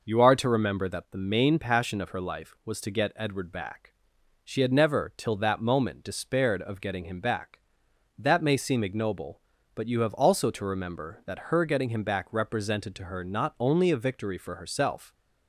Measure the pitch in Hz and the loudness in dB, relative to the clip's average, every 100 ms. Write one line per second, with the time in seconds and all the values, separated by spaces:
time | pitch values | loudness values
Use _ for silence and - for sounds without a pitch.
0 | - 110 123 135 131 113 104 98 95 90 | 0 8 8 8 4 2 2 -2 -4 -6
1 | - 95 95 110 139 160 120 120 120 104 | -8 -8 -2 2 4 2 2 0 0 -6
2 | 87 95 90 80 78 - - 110 110 101 | -6 -6 -6 -8 -12 -14 -8 -6 -4 -2
3 | 104 - 110 98 87 90 65 - - _ | -2 -2 -6 -6 -8 -8 -10 -12 -20 _
4 | _ _ _ _ - - 127 131 156 131 | _ _ _ _ -6 0 2 4 4 2
5 | 73 - - 101 107 90 113 139 110 67 | -2 -6 -4 0 0 0 2 2 2 -4
6 | - - - 131 127 95 90 95 101 92 | -10 -10 -4 0 2 0 -4 -8 -6 -6
7 | 87 90 120 98 - _ _ _ _ _ | -8 -4 -2 -4 -6 _ _ _ _ _
8 | _ - 117 170 156 139 - 127 101 104 | _ -4 2 4 4 2 2 0 0 0
9 | 110 90 73 - _ _ _ - 113 120 | -2 -2 -10 -14 _ _ _ -8 -2 0
10 | 113 - 151 196 123 - 98 95 90 82 | 0 4 4 6 0 0 -4 -4 -6 -8
11 | 78 - - 92 - 165 165 139 127 110 | -12 -12 -12 -12 -2 0 2 0 0 -2
12 | 104 98 - 110 110 113 101 104 104 92 | -2 -2 -2 -4 -2 -4 -2 -4 -4 -12
13 | 85 92 90 104 151 _ 123 165 180 139 | -10 -8 -6 -4 -4 _ 2 4 4 2
14 | 123 - 104 90 - 85 85 - 139 64 | -2 -4 -6 -6 -8 -10 -8 -2 -2 -2
15 | - _ _ _ | -16 _ _ _